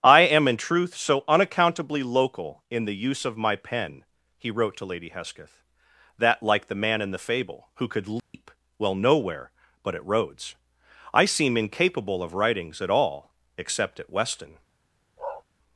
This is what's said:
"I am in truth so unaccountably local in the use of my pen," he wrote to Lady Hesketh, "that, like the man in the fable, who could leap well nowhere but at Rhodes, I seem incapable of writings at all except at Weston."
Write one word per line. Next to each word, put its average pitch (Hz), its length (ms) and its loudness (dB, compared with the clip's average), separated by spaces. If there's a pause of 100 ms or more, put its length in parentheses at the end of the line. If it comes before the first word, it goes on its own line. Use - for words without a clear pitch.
"I 143 180 10
am 151 260 6
in 120 100 2
truth 175 380 -2
so 139 320 0
unaccountably 165 720 2
local 123 720 -2
in 117 140 -4
the 104 100 -4
use 123 280 -4
of 113 140 -6
my 110 180 0
pen," 90 480 -8 (360)
he 120 100 -8
wrote 107 280 -2
to - 80 -10
Lady 87 240 -8
Hesketh, - 520 -14 (560)
"that, 117 240 2
like 104 260 0
the 101 80 -8
man 107 260 -2
in 98 100 -6
the 92 80 -8
fable, - 560 -6
who - 120 -4
could 98 200 -6
leap - 420 -12 (300)
well 98 160 0
nowhere 95 560 0 (320)
but 95 100 -4
at 82 120 -10
Rhodes, 95 500 -4 (580)
I 165 120 6
seem 143 300 0
incapable 107 680 -2
of 85 100 -8
writings 95 480 -2
at 92 80 -4
all 95 420 0 (260)
except - 420 -6
at - 100 -16
Weston." 90 480 -6 (1200)